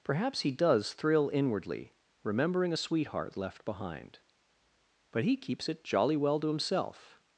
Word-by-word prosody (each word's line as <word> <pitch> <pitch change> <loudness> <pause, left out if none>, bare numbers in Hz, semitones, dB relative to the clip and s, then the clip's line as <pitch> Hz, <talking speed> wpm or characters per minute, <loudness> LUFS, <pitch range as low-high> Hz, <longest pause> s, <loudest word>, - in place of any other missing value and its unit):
Perhaps 215 - 0
he 145 - +1
does 130 -7 +3
thrill 155 -2 +3
inwardly, 135 -8 -1 0.3
remembering 170 - +1
a - - 0
sweetheart 155 -7 -2
left 95 -2 -7
behind. 95 -10 -8 0.9
But - - 0
he 260 +5 +4
keeps 130 - -5
it 160 0 -5
jolly 155 - +3
well 145 +1 +3
to 155 - 0
himself. 155 0 -2
150 Hz, 145 wpm, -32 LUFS, 110-160 Hz, 0.9 s, he